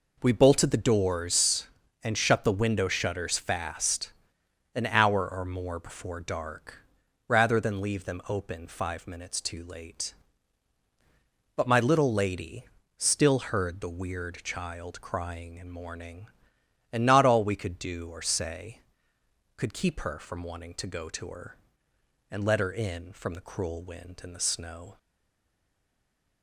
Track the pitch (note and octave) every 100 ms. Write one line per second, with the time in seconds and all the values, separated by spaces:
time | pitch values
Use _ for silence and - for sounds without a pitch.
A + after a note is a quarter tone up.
0 | _ _ B2+ A2+ C3+ C#3+ D3 A#2 B2 G#2+
1 | F#2 F2 F2 - - - - _ _ _
2 | A2+ G#2+ - A#2+ A#2 G2 A2+ G#2 F#2+ -
3 | F#2 F2 E2+ - - F2+ D#2+ - - -
4 | - _ _ _ _ _ _ A#2+ A2+ G#2+
5 | G#2+ G2+ F2+ F#2 F#2 F#2 F2+ E2+ - -
6 | F#2 F2 E2+ E2+ D#2 D#2 - - _ _
7 | _ _ - A2+ A2+ A2+ A2 G2 G2+ G2
8 | - F2+ - G2+ - E2 E2+ - F2 E2+
9 | - F2 F2+ - - F#2 E2+ E2 E2 -
10 | - - _ _ _ _ _ _ _ _
11 | _ _ _ _ _ - B2 B2 A#2+ D#3+
12 | C#3 G#2+ G2 F#2 D#2+ A#2 - _ _ _
13 | - - D3 C3+ - G#2+ F2+ F#2+ F2+ F2
14 | F#2 F#2 F2 E2 - - F2 E2+ F2+ -
15 | - F#2 F2 E2+ E2+ E2+ F2+ F2 F2 F2
16 | E2+ E2+ G#2 _ _ _ _ _ _ A#2
17 | B2 C3+ C3+ A#2 G#2 G2+ G2 E2+ F#2 E2+
18 | E2+ E2 - - E2 E2+ F#2 - _ _
19 | _ _ _ _ _ - A2 - F#3 -
20 | - D2+ - F2 E2+ E2+ E2+ F2 G2 F2
21 | D#2+ - F2 F2 - - _ _ _ _
22 | _ _ _ G#2 G2+ G#2+ F#2+ F#2 G#2 F2
23 | F2+ - G#2 E2+ - - F2 E2 F2+ E2+
24 | E2+ F#2 F#2 F2 - - E2+ E2 F#2+ -
25 | _ _ _ _ _ _ _ _ _ _
26 | _ _ _ _